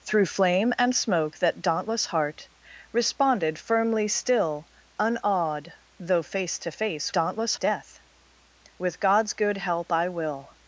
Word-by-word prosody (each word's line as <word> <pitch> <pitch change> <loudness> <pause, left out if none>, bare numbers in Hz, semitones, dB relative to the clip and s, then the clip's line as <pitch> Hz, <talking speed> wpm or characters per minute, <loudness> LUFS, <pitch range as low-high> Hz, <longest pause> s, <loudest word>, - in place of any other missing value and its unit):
Through 210 -2 +3
flame 190 +5 +2
and 245 +1 +3
smoke 165 -10 +1
that - - +1
dauntless 220 +7 0
heart 155 -3 -2 0.4
Responded 230 - +2
firmly 225 -1 +1
still, 170 -9 +1 0.3
Unawed, 195 -9 0 0.3
though 180 -2 +1
face 185 +2 -3
to 170 - -3
face 165 -5 -3
dauntless 220 +7 0
death, - - -2 0.8
"With 180 -2 -3
God's 210 +2 +3
good 205 -1 0
help 175 -2 -3
I 170 +1 +2
will!" 155 -6 -6
190 Hz, 130 wpm, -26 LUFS, 165-220 Hz, 0.8 s, Through